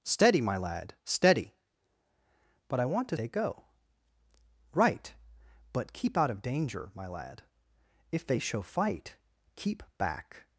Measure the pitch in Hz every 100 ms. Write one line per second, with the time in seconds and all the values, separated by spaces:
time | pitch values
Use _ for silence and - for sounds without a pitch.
0 | - - 226 185 110 95 90 85 78 -
1 | - - 180 151 - _ _ _ _ _
2 | _ _ _ _ _ _ _ 127 127 196
3 | 254 147 113 208 220 - _ _ _ _
4 | _ _ _ _ _ _ _ 151 226 -
5 | - - - - - - - 127 110 -
6 | 240 175 147 101 123 143 147 101 101 98
7 | 92 87 65 - _ _ _ _ _ _
8 | _ 160 - 127 - 110 95 - 208 165
9 | - - _ _ _ - 202 208 - _
10 | 92 76 - - -